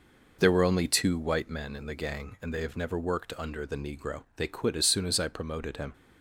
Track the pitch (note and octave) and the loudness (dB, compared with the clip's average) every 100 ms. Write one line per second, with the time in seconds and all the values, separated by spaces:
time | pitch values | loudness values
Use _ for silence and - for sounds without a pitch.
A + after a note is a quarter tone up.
0 | _ - - - F#2 F2+ F2+ F#2 E2+ - | _ -20 -20 4 6 8 6 4 4 4
1 | G2 E2+ D#2 D#2+ - D#2 C#2+ C#2+ D2 D2+ | 4 2 0 0 -2 -8 -6 -8 -8 -6
2 | D2+ D2 C#2 - E2 D#2+ D#2+ E2+ E2+ F2+ | -6 -6 -10 -8 -6 -4 -4 -4 -2 -2
3 | F2 F2 - - D#2+ D2+ C#2+ D2 D2 D2 | 0 -2 -4 -8 -6 -6 -6 -4 -6 -6
4 | C#2+ C#2+ - - D#2+ - A2+ E2 - G2+ | -6 -6 -10 -6 -6 0 -2 2 2 2
5 | F2+ E2+ D#2+ - E2 D#2+ D#2 - C#2+ - | 2 0 0 -4 -6 -4 -6 -6 -8 -10
6 | - - | -20 -20